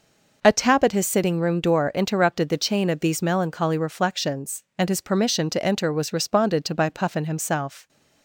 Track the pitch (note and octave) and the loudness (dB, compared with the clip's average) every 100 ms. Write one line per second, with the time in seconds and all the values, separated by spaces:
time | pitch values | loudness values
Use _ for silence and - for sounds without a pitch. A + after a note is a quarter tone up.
0 | _ _ _ _ G#3+ - A#3+ C4+ A#3+ G3+ | _ _ _ _ 2 4 2 4 4 2
1 | F#3 G3+ F#3 E3+ E3+ E3+ E3+ E3 C#3+ - | 0 0 2 0 0 0 2 2 2 -2
2 | G3 G3 F3 - D3+ D#3+ - G3+ F#3 D#3+ | -2 2 2 2 -2 -2 -2 0 0 0
3 | E3 D#3 E3+ F#3 E3+ - E3 D#3+ D#3+ - | -2 0 0 0 -2 -2 -2 0 -2 -2
4 | F#3+ - D#3 C#3 C#3 - _ - F#3 F#3+ | -4 -2 -4 -4 -8 -12 _ -4 -2 -2
5 | - G3 A3 - D#3+ - - G3+ E3+ D3+ | -2 0 0 0 -2 0 -2 0 0 -2
6 | D3+ E3 - G#3 A3 D#3+ - E3 D#3 - | -2 -4 0 0 2 0 -2 -2 -2 0
7 | F3+ D#3+ D3+ D#3+ - D#3 C#3 - - _ | -4 -2 -4 -6 -4 -4 -4 -12 -20 _
8 | _ _ | _ _